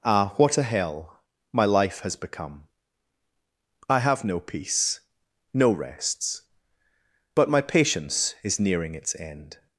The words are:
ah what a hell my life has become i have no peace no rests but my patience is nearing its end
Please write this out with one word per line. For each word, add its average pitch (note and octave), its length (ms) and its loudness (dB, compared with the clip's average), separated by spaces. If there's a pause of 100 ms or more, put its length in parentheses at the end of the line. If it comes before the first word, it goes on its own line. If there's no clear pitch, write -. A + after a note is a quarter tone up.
ah G2+ 340 4
what D3 200 4
a C#3+ 60 2
hell F2 560 -4 (340)
my A2+ 120 6
life G2+ 340 4
has F#2 160 -6
become D2 480 -12 (1200)
i C3+ 120 4
have C3 240 0
no F#2 160 -2
peace - 640 -4 (520)
no C3 180 4
rests - 720 -6 (920)
but D3 140 4
my D3 120 4
patience - 800 0
is G2+ 160 -4
nearing F2 360 0
its - 200 -8
end D2 440 -14 (220)